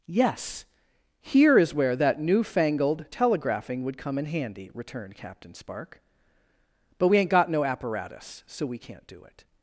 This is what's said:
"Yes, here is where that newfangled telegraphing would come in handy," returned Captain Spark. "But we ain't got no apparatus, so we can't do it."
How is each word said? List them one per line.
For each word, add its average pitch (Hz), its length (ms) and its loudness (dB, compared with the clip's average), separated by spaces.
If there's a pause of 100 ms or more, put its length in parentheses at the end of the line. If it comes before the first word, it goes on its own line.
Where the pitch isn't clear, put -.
"Yes, 196 600 -2 (560)
here 277 360 6
is 170 160 4
where 135 220 0
that 135 240 2
newfangled 156 920 0
telegraphing 127 720 -2
would 135 140 -6
come 139 200 -6
in 147 100 -4
handy," 110 460 -8
returned 113 420 -12
Captain 90 400 -16
Spark. - 460 -14 (960)
"But 180 120 4
we 208 80 6
ain't 196 140 2
got 175 200 4
no 151 140 0
apparatus, 110 840 -8
so - 180 -8
we 123 140 -8
can't - 280 -18
do 87 160 -20
it." - 220 -20 (180)